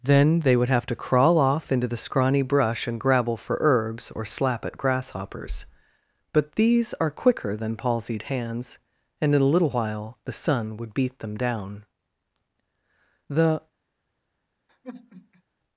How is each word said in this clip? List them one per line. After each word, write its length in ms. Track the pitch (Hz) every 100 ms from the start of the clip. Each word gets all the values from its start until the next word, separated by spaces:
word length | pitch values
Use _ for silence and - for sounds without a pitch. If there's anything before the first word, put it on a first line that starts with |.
Then 360 | 123 139 147 165
they 160 | 143
would 140 | 123 120
have 160 | 123 -
to 80 |
crawl 420 | 120 - 127 143 170
off 340 | 135 151 -
into 160 | 127 120
the 100 | 117
scrawny 440 | - 143 127 139
brush 460 | 131 139 113 117 -
and 120 | 117
grabble 380 | 135 131 117 113
for 200 | - 117
herbs 500 | 151 123 110 117 -
or 140 | -
slap 400 | 110 - 135 120
at 120 | - -
grasshoppers, 880 | 135 131 131 - 98 - - - - _ _ _ _ _ _
but 220 | 156 139
these 380 | - 226 240 226
are 160 | - 160
quicker 440 | - 254 240 101
than 220 | 107 110 113
palsied 460 | 127 117 - 110
hands 560 | - 131 117 117 120 - _ _ _ _
and 160 | 147
in 60 | 143
a 100 | 135
little 200 | 165 156
while 500 | 117 110 107 107 -
the 80 | -
sun 440 | - - 131 107 107
would 180 | 113
beat 240 | 131 127 _
them 180 | 110 107
down. 480 | 123 113 98 104 - _ _ _ _ _ _ _ _ _ _ _ _ _ _
The 340 | 143 165 156 _ _ _ _ _ _ _ _ _ _ _ _ 254 - _ 180 _ 180 _ _ _